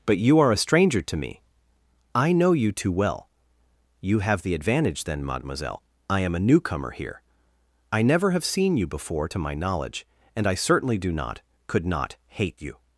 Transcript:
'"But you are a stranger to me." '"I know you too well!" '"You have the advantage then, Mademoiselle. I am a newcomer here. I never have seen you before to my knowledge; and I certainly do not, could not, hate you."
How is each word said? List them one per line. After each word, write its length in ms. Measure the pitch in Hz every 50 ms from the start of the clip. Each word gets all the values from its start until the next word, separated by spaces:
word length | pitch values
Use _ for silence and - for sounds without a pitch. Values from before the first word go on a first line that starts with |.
| _
'"But 120 | - 107
you 220 | 87 110 127 151 160
are 120 | 147 127
a 60 | 107
stranger 440 | 98 - - 151 165 190 185 127 95
to 160 | 73 - -
me." 240 | 78 65 57 - _ _ _ _ _ _ _ _ _ _ _ _ _ _ _ _
'"I 200 | 120 135 165 180
know 180 | 170 175 185
you 200 | 175 151 110 107
too 200 | 101 - - 101
well!" 380 | 87 90 101 95 69 - - _ _ _ _ _ _ _ _ _ _ _ _ _ _ _
'"You 180 | - 95 107 110
have 220 | 92 107 104 90
the 120 | - 98 87
advantage 520 | 78 76 107 120 156 156 101 73 - -
then, 180 | - 76 73 69
Mademoiselle. 580 | 67 65 64 64 67 67 71 76 62 50 - _ _ _ _ _ -
I 100 | 98 98
am 160 | 92 90 85
a 40 | 85
newcomer 520 | 95 117 147 170 - - - 73 67 60
here. 300 | - - - - - - _ _ _ _ _ _ _ _ _ _ _ _ _ _
I 100 | - 110
never 300 | 110 123 151 175 196 196
have 120 | 180 175 -
seen 320 | - - 190 190 190 175
you 80 | 123 90
before 440 | 73 73 71 - - 87 76 76
to 100 | 78 -
my 160 | 101 78 73 73
knowledge; 540 | 73 85 95 95 78 65 58 - - - _ _ _ _ _ _
and 120 | 113 104
I 80 | 101 92
certainly 420 | - - - 170 - - 131 113
do 140 | 95 87 90
not, 300 | 82 78 67 58 - - _ _ _ _ _
could 180 | - - 104 82
not, 320 | 90 87 73 64 - - _ _
hate 320 | _ _ - 107 87 - _
you." 200 | 78 65 - _ _ _ _